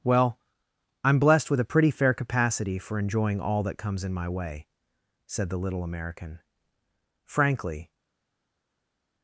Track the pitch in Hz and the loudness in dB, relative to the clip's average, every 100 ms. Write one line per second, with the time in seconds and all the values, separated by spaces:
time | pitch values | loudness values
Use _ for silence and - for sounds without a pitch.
0 | 123 123 127 - _ _ _ _ _ _ | 4 4 4 0 _ _ _ _ _ _
1 | 135 139 143 156 - 131 120 160 156 - | 2 4 6 4 4 0 2 4 4 4
2 | 135 123 123 123 120 - 98 95 - 107 | 0 0 -2 0 0 0 -4 -4 -4 -4
3 | 101 110 107 101 76 104 98 - 107 98 | 0 0 0 -2 -2 -2 -2 -6 -6 -4
4 | 92 92 87 90 85 73 - _ _ _ | -4 -4 -4 -4 -6 -10 -14 _ _ _
5 | _ _ - - 92 92 95 92 87 85 | _ _ -10 -6 -4 -2 -2 -2 -4 -6
6 | 82 82 82 82 _ _ _ _ _ _ | -8 -8 -12 -14 _ _ _ _ _ _
7 | _ _ _ - 143 135 87 78 82 _ | _ _ _ 0 0 0 -4 -8 -12 _
8 | _ _ _ _ _ _ _ _ _ _ | _ _ _ _ _ _ _ _ _ _
9 | _ _ | _ _